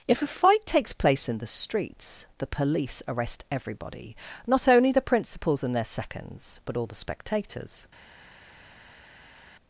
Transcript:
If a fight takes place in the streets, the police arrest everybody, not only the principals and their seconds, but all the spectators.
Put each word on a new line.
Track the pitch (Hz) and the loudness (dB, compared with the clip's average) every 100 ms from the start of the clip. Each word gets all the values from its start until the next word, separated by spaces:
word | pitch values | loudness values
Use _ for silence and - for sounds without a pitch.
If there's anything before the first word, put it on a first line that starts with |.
| - | 0
If | 240 | 0
a | 294 | 0
fight | - 370 427 | 2 4 4
takes | - 320 - | 2 2 2
place | - 151 135 - | 2 2 4 2
in | 113 | 0
the | 113 | 2
streets, | - - 214 147 - - - - _ | 2 2 -2 -4 -2 0 0 -2 _
the | - | -8
police | - 143 160 131 - - | -2 0 0 -2 -4 -4
arrest | 120 117 - - | -4 -2 -4 -4
everybody, | 135 - 104 85 - 110 - - - - | -8 -8 -12 -12 -14 -16 -18 -18 -14 -2
not | 262 - | 2 6
only | 247 262 | 6 6
the | 262 | 2
principals | - 233 - - 170 143 | 2 0 0 -4 0 0
and | 127 | 0
their | 123 | -2
seconds, | 110 - - 90 - - - - | -2 -4 -6 -12 -12 -4 -2 -2
but | - | -6
all | 120 113 | -6 -6
the | |
spectators. | - - - - 214 - - - - - - - - - - - - - - - - - - - - - - | -6 -6 -8 -4 -6 -6 -8 -6 -6 -8 -20 -20 -20 -20 -20 -20 -20 -20 -20 -20 -20 -20 -20 -20 -20 -20 -20